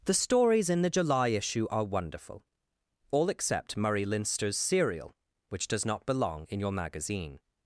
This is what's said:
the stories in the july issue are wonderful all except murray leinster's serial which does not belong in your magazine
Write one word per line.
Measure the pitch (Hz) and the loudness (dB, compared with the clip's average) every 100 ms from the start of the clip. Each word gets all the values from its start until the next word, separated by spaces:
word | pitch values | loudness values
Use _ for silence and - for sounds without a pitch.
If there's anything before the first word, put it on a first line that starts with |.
the | - | 2
stories | 190 - 247 240 220 175 | 0 4 4 6 4 4
in | 175 | 2
the | 175 | 2
july | 190 165 131 123 | 2 2 2 2
issue | 107 - 117 110 | 0 0 -2 0
are | 110 | -2
wonderful | 104 98 82 - - - _ _ _ _ _ _ _ | 0 -2 -4 -10 -14 -18 _ _ _ _ _ _ _
all | 143 175 | 0 0
except | - - 98 - - | 0 -2 -2 -4 -2
murray | 107 104 | 0 0
leinster's | 101 104 104 - 104 101 | 0 -2 -2 -2 -2 -2
serial | - 185 143 82 - _ _ _ _ | 0 2 0 -2 -10 _ _ _ _
which | 98 - | -8 -4
does | 110 | -2
not | 107 107 - | -2 -2 -2
belong | 131 104 78 80 | -2 -2 -4 -8
in | 101 | -4
your | 101 | -2
magazine | 98 82 78 78 101 78 69 _ _ | -2 -6 -6 -6 -6 -6 -12 _ _